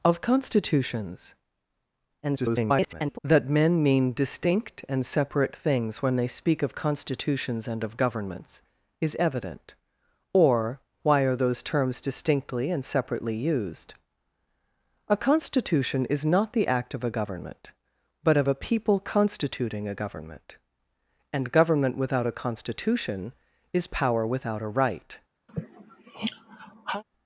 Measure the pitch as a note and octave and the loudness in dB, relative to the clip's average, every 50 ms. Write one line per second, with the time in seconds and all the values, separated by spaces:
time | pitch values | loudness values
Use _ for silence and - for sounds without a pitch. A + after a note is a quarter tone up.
0 | - E3+ E3+ - - - B3 C4+ C4 - - G#3+ - - D#3+ C#3 B2+ - - A2+ | 4 4 2 2 0 2 2 2 2 2 2 2 2 4 0 0 0 0 -4 -6
1 | G2+ E2+ F2+ - - - - _ _ _ _ _ _ _ _ _ _ _ _ _ | -6 -6 -10 -12 -14 -18 -18 _ _ _ _ _ _ _ _ _ _ _ _ _
2 | _ _ _ _ - D3 C#3+ - B2+ A2+ A#2 A#2+ A2+ G#2+ C#3 C#3 - - - - | _ _ _ _ -2 -2 -2 0 0 0 2 2 2 2 4 2 2 0 -2 -4
3 | D#3 C#3+ - - - C3+ D#3+ D3+ B2 C3 D3 D3+ D#3 E3 F3 E3 D3+ C#3 C3+ C3+ | -4 -4 -4 -6 2 4 4 4 4 4 2 4 4 4 4 4 4 6 6 4
4 | C3 B2+ A#2+ - C#3 C3 - - - F3 F3 G#3+ A#3+ - _ - - - C3+ C3 | 4 2 2 0 -2 -2 -2 -2 0 2 2 0 -2 -4 _ -16 -8 -4 -2 -2
5 | B2+ - - D3+ C#3 - - C#3+ C3+ - - - - - C3+ B2 A2+ A2 A2 - | -2 0 0 0 -2 0 0 0 0 0 -2 -4 0 0 0 2 0 -2 -4 -2
6 | - C3 B2+ B2 A#2+ B2 - - _ E3+ D#3+ - D3 C3 - - - D3+ D3 - | 0 0 2 2 0 -2 -4 -2 _ 0 0 2 0 -4 -4 -2 -2 -2 -2 -2
7 | - - C3 - - - C#3+ C3 - - A#2+ A2+ G#2+ B2 A2+ A2 A2 G#2 A2+ - | -4 -6 -6 -4 -2 -2 -2 -2 -2 -4 -4 -4 -4 -4 -4 -4 -4 -6 0 0
8 | C3 B2 - A2+ G2+ F#2+ F2 D#2+ - - - - _ _ _ _ _ _ _ _ | 0 0 0 -2 -4 -4 -6 -8 -10 -14 -16 -16 _ _ _ _ _ _ _ _
9 | E3 D#3 - - F3 D#3+ C3 B2 - F#2 D#2 - _ - - _ _ _ _ _ | -4 -4 0 0 0 0 0 -2 -6 -6 -10 -12 _ -20 -20 _ _ _ _ _
10 | _ _ _ _ _ _ - F#3+ E3+ C#3 B2 A2+ A2 A2+ C#3+ - _ _ _ _ | _ _ _ _ _ _ 4 6 6 6 6 4 2 -2 -6 -8 _ _ _ _
11 | _ D3+ D3 C#3+ C3+ C3 C3 A#2+ C3 B2 B2 - - - - D3 C3+ C3 A#2+ - | _ 4 4 6 4 2 2 4 2 2 2 0 -4 -2 0 0 2 0 -2 -2
12 | - C#3+ B2+ - - - D3 C#3 - - C3 A#2+ B2 E3 F#3 C#3+ - - - C#3 | -4 -4 -6 -2 0 2 2 2 0 -4 -4 -2 -2 -2 -2 -4 -4 -2 -2 -2
13 | B2 - B2+ - - A2+ A2 A2 B2 D#3+ D#3 B2 G#2 F2+ E2 - - - - _ | 0 0 -6 -4 -2 -4 -4 -2 -2 0 0 0 -2 -4 -8 -10 -14 -14 -16 _
14 | _ _ _ _ _ _ _ _ _ _ _ _ _ _ _ _ _ _ _ _ | _ _ _ _ _ _ _ _ _ _ _ _ _ _ _ _ _ _ _ _
15 | _ - G#3 - - B3+ D4+ D#4+ - - - C4 - - E3+ C#3+ C3 - - C3 | _ 0 0 2 4 2 2 2 0 0 -2 0 0 2 0 2 2 0 0 -2
16 | B2+ - C#3+ C#3+ D3 D#3 E3 F#3+ A3 G#3+ - A#3 G3 - B2+ B2 A#2+ _ - A#2+ | 0 0 -2 0 2 2 2 2 2 2 0 0 2 2 0 0 -2 _ -8 -4
17 | B2 A#2+ - A2+ G#2+ G2 F#2+ E2+ D#2+ - - _ - - _ _ _ _ _ _ | -4 -4 -2 -2 -4 -4 -6 -8 -8 -10 -14 _ -20 -20 _ _ _ _ _ _
18 | _ _ _ _ - D#3+ D3+ D3 C3+ C#3 C3+ - - - A#3 A3 _ - G3+ F#3+ | _ _ _ _ 2 2 4 4 2 2 0 -2 0 -2 -2 0 _ 2 2 2
19 | - - - G#3 G#3 G#3 - - - C3+ - - B2+ G#2+ G#2+ G#2 G#2 G#2 G2+ - | 0 0 2 2 2 2 0 -2 -4 -4 -2 -4 -4 -4 -2 -4 -6 -6 -4 -4
20 | G#2+ G2+ - E2+ D2+ D#2+ D#2 C#2+ _ - - _ _ _ _ _ _ _ _ _ | -6 -6 -6 -10 -12 -12 -14 -16 _ -20 -20 _ _ _ _ _ _ _ _ _
21 | _ _ _ _ _ _ - C#3 C3 B2 - D#3+ E3 D#3+ D#3+ D3 C#3 C3 - - | _ _ _ _ _ _ -4 -4 -4 2 4 4 4 4 4 2 2 0 0 -2
22 | C3 B2+ C#3 B2+ A#2+ A#2+ A#2 - - B2+ A2+ - - - A2+ - - G#3+ A#3+ A#3+ | -2 0 0 0 0 -2 -4 -4 -4 -4 -4 -4 -6 -8 -8 -4 -2 -2 -2 -2
23 | - - G#2 F#2+ F2+ A2+ - _ _ _ _ _ _ _ - F3+ E3+ - - - | -4 -6 -6 -6 -6 -8 -12 _ _ _ _ _ _ _ -4 -4 -4 -2 -4 -2
24 | C#3+ B2+ A#2 A2+ A2 A2+ B2+ C3 - A#2 A2 G#2+ A2 G#2+ G#2 C3 C3+ B2 F#2 D#2 | 0 0 2 0 0 0 -2 -4 -4 -6 -6 -4 -6 -2 0 0 0 0 0 -6
25 | _ _ - - _ _ _ _ _ _ - - - - - - - - - _ | _ _ -18 -18 _ _ _ _ _ _ -10 -10 -10 -10 -20 -20 -20 -20 -20 _
26 | _ B3 - - - A#3 - - - - G3+ - - - - - _ - - G3+ | _ -20 -12 -8 -8 -8 -8 -10 -20 -20 -20 -20 -20 -20 -20 -12 _ -6 -6 -6
27 | - _ _ _ _ | -8 _ _ _ _